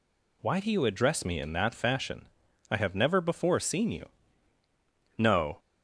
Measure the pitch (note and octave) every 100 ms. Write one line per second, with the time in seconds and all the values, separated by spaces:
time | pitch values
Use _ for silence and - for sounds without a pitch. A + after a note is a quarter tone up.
0 | _ _ _ _ A2 F3 G#3 G#3 A#2+ F#2+
1 | B2+ D#3 - F2 D#2 E2 A2 - A#2 C3
2 | - - - _ _ _ _ G#2+ G2+ F2
3 | B2+ F#3+ E3+ - E3+ C#3 - D#3+ A3+ F#2+
4 | - _ _ _ _ _ _ _ _ _
5 | _ - A2 F#2 D2+ - _ _